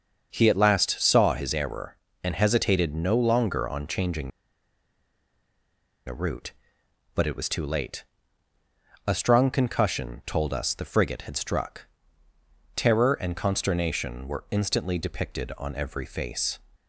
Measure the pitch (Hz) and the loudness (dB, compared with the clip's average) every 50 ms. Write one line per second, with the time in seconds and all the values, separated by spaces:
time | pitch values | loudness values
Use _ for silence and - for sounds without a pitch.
0 | _ _ _ _ _ _ - - 117 110 95 95 104 107 101 95 - - - - | _ _ _ _ _ _ 0 4 4 6 6 6 6 4 4 4 0 -2 -2 -2
1 | - - - 120 107 87 65 62 69 64 - 76 73 65 55 53 50 - - _ | 0 4 4 6 4 4 2 0 -4 -4 -2 -2 -2 -4 -4 -8 -10 -12 -14 _
2 | _ _ _ _ - 92 82 87 104 104 113 113 - - 98 87 87 78 73 80 | _ _ _ _ -4 -4 0 2 2 4 4 2 2 2 2 2 2 0 0 -2
3 | 85 90 107 123 120 113 113 123 120 98 78 64 58 57 69 71 71 - - - | 0 2 2 2 2 2 2 2 2 0 0 -2 -4 -2 -4 -6 -6 -4 -4 -2
4 | 92 90 80 78 67 65 _ _ _ _ _ _ _ _ _ _ _ _ _ _ | -2 -2 -2 -2 -6 -6 _ _ _ _ _ _ _ _ _ _ _ _ _ _
5 | _ _ _ _ _ _ _ _ _ _ _ _ _ _ _ _ _ _ _ _ | _ _ _ _ _ _ _ _ _ _ _ _ _ _ _ _ _ _ _ _
6 | _ 65 62 65 87 90 67 60 - - - _ _ _ _ _ _ _ _ _ | _ -10 -6 -2 -2 -2 -2 -4 -10 -14 -18 _ _ _ _ _ _ _ _ _
7 | _ _ _ - 82 76 69 - - - - - 78 71 76 76 64 - - - | _ _ _ 0 0 0 0 -4 -6 -4 -4 -4 -2 0 -2 -2 -2 -4 -10 -16
8 | - _ _ _ _ _ _ _ _ _ _ _ _ _ _ _ _ _ - - | -16 _ _ _ _ _ _ _ _ _ _ _ _ _ _ _ _ _ -20 -6
9 | _ - 95 - - - 120 120 135 135 - 135 131 117 - - 110 95 - - | _ -2 -2 0 4 4 6 6 6 4 2 0 0 0 2 0 0 0 0 -4
10 | 64 58 58 60 - - - 85 78 73 69 60 57 - - - - - - 110 | -6 -8 -10 -12 -10 -4 -2 0 0 0 -2 -4 -4 -4 -6 -6 -8 0 2 2
11 | 95 65 - - - - 73 - - - - 73 - - _ - - _ _ _ | 2 2 -2 -8 -8 -10 -8 -8 -4 -2 -2 -2 -2 -4 _ -18 -20 _ _ _
12 | _ _ _ _ _ _ _ _ _ _ _ _ _ _ _ - - 120 110 110 | _ _ _ _ _ _ _ _ _ _ _ _ _ _ _ 0 2 4 4 4
13 | 120 131 139 - - 87 87 - - 101 98 - - 101 87 85 85 82 80 - | 4 2 2 0 -2 -4 -4 -2 0 0 0 0 0 0 0 2 0 0 -2 -4
14 | - 64 60 62 65 69 73 67 - _ 104 101 104 - - - 76 87 90 87 | -6 -6 -8 -10 -8 -6 -6 -8 -6 _ -2 -2 0 0 -2 -2 0 0 -2 -2
15 | 80 87 - - 92 - - 71 64 60 - - 71 71 69 71 73 69 - 69 | -2 -4 -4 -4 -6 -6 -4 -8 -8 -8 -8 -8 -8 -6 -4 -4 -6 -4 -4 -8
16 | 65 - - - 69 60 - - - - - - - _ _ _ _ | -8 -6 -6 -6 -6 -6 -6 -6 -6 -6 -6 -10 -16 _ _ _ _